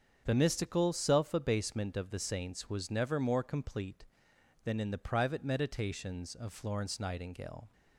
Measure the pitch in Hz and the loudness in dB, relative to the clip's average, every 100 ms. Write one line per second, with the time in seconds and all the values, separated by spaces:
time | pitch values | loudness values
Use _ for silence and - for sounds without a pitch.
0 | _ _ - 117 160 - 170 175 175 165 | _ _ 2 6 6 2 0 4 4 2
1 | - 147 156 165 135 110 - 110 101 98 | 4 4 4 0 2 2 2 -2 -2 -2
2 | 92 98 - 95 90 92 - 101 90 107 | -4 -4 -2 -4 -4 -8 -4 -4 -2 -2
3 | 127 151 123 127 - 147 - 110 95 - | 0 2 2 2 0 -4 -2 -4 -6 -10
4 | - _ _ _ _ _ - 110 104 101 | -20 _ _ _ _ _ -2 0 0 -2
5 | - 117 131 151 139 131 147 - 101 98 | 0 2 2 0 -2 0 0 -2 -2 -2
6 | 98 90 87 - 113 - 107 101 101 - | -6 -6 -8 -8 -10 -6 -4 -2 -2 -2
7 | 95 87 90 85 50 50 110 _ _ | -2 -2 -6 -8 -8 -10 -14 _ _